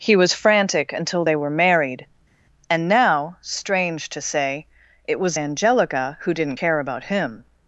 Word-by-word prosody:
He 220 Hz, -, +5 dB
was 180 Hz, -2 st, +5 dB
frantic 205 Hz, -8 st, +2 dB
until 170 Hz, +1 st, -2 dB
they 160 Hz, -2 st, +2 dB
were 145 Hz, -1 st, -3 dB
married; 155 Hz, -6 st, +2 dB, 0.6 s
and 165 Hz, 0 st, 0 dB
now, 180 Hz, -8 st, +3 dB
strange 180 Hz, -6 st, -3 dB
to 150 Hz, -, -9 dB
say, 140 Hz, +1 st, -3 dB, 0.4 s
it -, -, -3 dB
was 180 Hz, -4 st, -1 dB
Angelica 150 Hz, -, 0 dB
who 175 Hz, -, -1 dB
didn't 155 Hz, -5 st, -3 dB
care 160 Hz, +3 st, 0 dB
about 140 Hz, -2 st, -6 dB
him! 180 Hz, -, -4 dB
165 Hz, 155 wpm, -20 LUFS, 145-185 Hz, 0.6 s, He